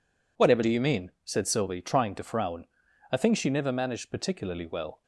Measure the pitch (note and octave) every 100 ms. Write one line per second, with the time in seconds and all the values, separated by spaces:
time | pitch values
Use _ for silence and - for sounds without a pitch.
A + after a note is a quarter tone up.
0 | _ _ _ _ F#3+ A#2+ A2+ A#2 C#3 A2+
1 | F2+ _ - A2 G2+ A#2 F#2+ F2+ - C#3
2 | A2 F#2 - A2+ F#2+ E2+ - _ _ _
3 | - C3 A3+ G#3+ D3+ C#3 C#3 B2+ B2+ A2+
4 | - - - F#3 F#2+ E2+ E2 E2+ D#2 -